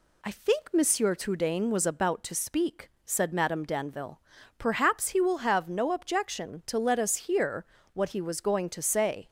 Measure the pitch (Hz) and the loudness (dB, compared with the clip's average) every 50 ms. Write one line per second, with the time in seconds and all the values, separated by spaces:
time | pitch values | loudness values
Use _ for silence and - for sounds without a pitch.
0 | _ _ _ _ - 214 - - - - 494 622 - - - 330 302 - - - | _ _ _ _ -12 -12 -12 -4 2 2 2 2 0 0 2 4 4 4 4 4
1 | 226 196 180 - - 208 190 160 175 160 165 180 208 233 220 190 165 175 156 - | 4 2 2 0 -2 -4 0 0 0 0 0 0 0 0 0 2 0 0 0 2
2 | 190 180 160 - - - 165 - - - - 311 349 311 _ - - _ _ _ | 2 2 2 -2 -6 -6 -6 -6 -6 -2 0 0 0 0 _ -8 -20 _ _ _
3 | _ - - - 185 165 170 180 165 156 165 156 156 147 156 139 139 143 135 147 | _ -6 0 0 0 0 2 0 2 2 0 -2 -2 -4 -4 -4 -4 -6 -8 -10
4 | 139 - 151 _ _ _ - - - - _ _ - 233 214 - 269 339 440 - | -10 -10 -14 _ _ _ -20 -20 -20 -20 _ _ -2 -2 0 2 2 2 2 0
5 | - - - 381 359 370 359 294 240 233 202 185 170 170 175 196 233 302 359 339 | -4 0 2 2 4 4 2 0 2 2 2 2 2 0 -2 -2 0 0 0 -2
6 | - - 339 381 403 - - - 170 - - 165 - - - 226 226 247 247 233 | -2 -2 -2 -2 -2 -2 -6 -8 -8 -10 -10 -12 -8 -4 -2 0 2 2 2 2
7 | 214 202 - - - - 359 415 202 139 117 131 - _ _ - _ _ _ 185 | 2 0 -2 -4 -2 -2 0 2 2 0 -2 -6 -10 _ _ -20 _ _ _ -2
8 | 196 185 - 202 170 170 165 - - 208 202 196 180 170 - 175 156 - - 214 | -2 -2 -2 -4 -4 -2 -6 -2 0 0 0 0 0 -4 -6 -4 -4 0 2 2
9 | 214 196 - - - _ | 2 2 0 -4 -10 _